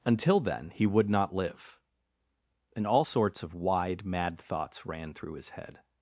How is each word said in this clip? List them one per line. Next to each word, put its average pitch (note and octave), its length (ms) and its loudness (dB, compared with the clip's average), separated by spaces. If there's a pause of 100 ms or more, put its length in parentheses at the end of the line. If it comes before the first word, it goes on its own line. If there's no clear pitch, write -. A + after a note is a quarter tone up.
Until C#3 360 4
then E2 320 -4
he A2 160 2
would G2+ 220 4
not G2+ 240 2
live; - 460 -4 (960)
and G#2 120 0
all C3 180 4
sorts A2 400 0
of E2 120 -10
wide, F2+ 500 0
mad F2 340 -2
thoughts - 480 -8
ran D#2+ 280 -10
through E2 200 -10
his C#2 160 -14
head. - 300 -16 (220)